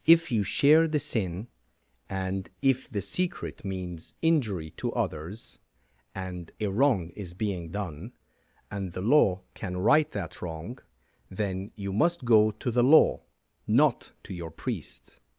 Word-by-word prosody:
"If 165 -3 +6
you 110 -3 +2
share 150 +10 +5
the 155 -1 +1
sin, 95 -4 -1 0.6
and 95 0 -3
if 135 -1 +2
the 105 -7 -2
secret 180 - -2
means 90 -4 -5
injury 110 - +1
to - - -3
others, 95 +11 -4 0.6
and 90 -3 -6
a 105 - 0
wrong 100 -5 +2
is 90 -4 -7
being 90 -5 -3
done, 100 +2 -5 0.6
and 95 -3 -4
the 90 - -4
law 100 -6 +4
can 90 -3 -5
right 145 +12 +4
that 95 -6 -5
wrong, 85 +7 -6 0.5
then 95 0 -3
you 100 -2 -4
must 170 - +2
go 110 -3 +6
to 115 +4 -4
the 120 +1 +3
law, 150 +5 +6 0.4
not 130 +4 +3
to - - -8
your 85 -3 -6
priest." 90 - -6
100 Hz, 145 wpm, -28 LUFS, 90-125 Hz, 0.6 s, If